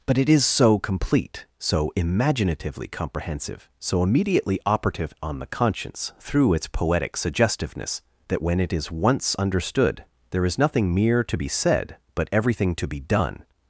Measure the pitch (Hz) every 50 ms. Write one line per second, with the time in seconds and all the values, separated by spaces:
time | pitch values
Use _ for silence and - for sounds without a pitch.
0 | _ - 127 131 135 135 156 147 131 - - - 135 113 110 101 - - 98 90
1 | - - - 123 - - - - - _ _ _ - - 98 80 76 76 - -
2 | 85 85 90 101 127 147 147 117 104 90 78 - - 78 67 64 57 50 - -
3 | 82 76 - 78 - - 78 73 - - - - - _ _ _ - - 98 90
4 | 90 92 110 143 - 101 185 - - 101 95 - _ 101 107 - - 104 - -
5 | 82 - - _ - 78 73 67 - - - - 123 110 - - - - - -
6 | - - - _ - - - 143 139 110 85 80 - - - - 87 80 87 85
7 | 69 - - - - 87 76 - 117 107 - - - - - 65 - - - -
8 | _ _ _ _ _ - 92 - 73 85 87 92 92 85 90 80 - - 82 80
9 | 87 117 135 - - - - - 98 98 92 90 - - - 135 123 78 - -
10 | - _ _ _ _ _ - 92 90 90 - - 139 147 - 127 104 90 85 95
11 | 107 113 120 120 117 - - 82 73 67 - - - 175 151 - 50 - - _
12 | _ _ _ - 80 - - 107 107 123 110 - 104 90 85 - - 73 73 71
13 | 67 - 104 107 90 58 - - - _ _ _ _